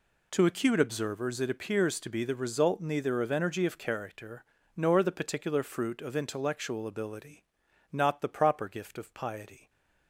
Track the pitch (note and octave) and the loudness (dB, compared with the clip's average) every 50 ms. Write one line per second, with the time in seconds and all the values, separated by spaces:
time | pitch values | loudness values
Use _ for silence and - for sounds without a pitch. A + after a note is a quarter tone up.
0 | _ _ _ _ _ _ - - C#4 C4+ C4+ - - C4 A#3 F3 C#3 A#2 A2 A2 | _ _ _ _ _ _ 2 4 4 4 4 2 2 2 4 4 4 2 2 -4
1 | A2 G#2+ G#2 F#2+ B2 B2+ B2 A#2+ C3 B2 C3 _ - - G#3 G3+ F#3 D#3 - - | -4 -4 -4 -4 -4 -6 -2 -2 -2 -2 -2 _ -4 0 2 2 2 2 0 -4
2 | - B2+ A2 A2+ A#2+ A#2+ C3+ B2 B2+ A#2+ A#2 C3+ D3+ E3+ F#3 - F3 D#3 D3+ D3 | -8 -4 -2 -2 -2 -2 -2 -2 -4 -4 2 4 4 4 4 0 -4 -2 -2 0
3 | C3+ C3+ B2 A#2+ A#2+ A2+ C#3 D3+ E3+ F3+ D3+ F#3 F3+ E3 - - - - A2+ G#2 | 0 0 0 0 0 0 0 0 0 0 0 0 0 0 -2 -4 -4 -4 -4 -4
4 | G2+ F#2+ - - A#2 G#2+ A#2 A#2+ - _ _ _ _ _ _ E3+ D#3+ E3 E3+ F#3 | -4 -10 -14 -16 -14 -14 -14 -16 -18 _ _ _ _ _ _ 0 4 6 6 6
5 | F#3+ F3+ F3+ - E3 - - C#3+ - E3 D3+ C#3+ C3 - - - A#2+ A2+ A#2+ - | 6 4 0 -2 -6 -4 -4 -4 -2 0 0 0 0 -2 -4 -4 -4 -4 -4 -6
6 | D3+ C3+ A#2+ D3+ D3 B2 - C3+ C3+ D3 D3+ - - - B2 A2 A2 A2 G2+ A2 | -8 -6 -4 -4 -4 -4 -6 -2 -2 -2 -2 -4 -6 -6 -6 -4 -6 -6 -6 -6
7 | A2 G#2+ G#2+ G#2+ - D3 D3 _ _ _ _ _ _ _ _ _ _ _ - C#3+ | -8 -6 -8 -12 -14 -18 -20 _ _ _ _ _ _ _ _ _ _ _ -2 2
8 | C#3+ C#3+ C#3+ - - C3 - - D#3 D#3 D3 - G#2+ G2 - A2 G#2 - - - | 2 2 2 0 -6 -6 2 4 4 4 4 2 -6 -8 -8 -12 -12 -10 -12 -12
9 | A2 - _ - C3 A#2 G#2+ G#2+ G#2 - F#2 - - _ _ _ _ _ _ _ | -12 -12 _ -8 -6 -6 -6 -8 -12 -16 -20 -20 -20 _ _ _ _ _ _ _
10 | _ | _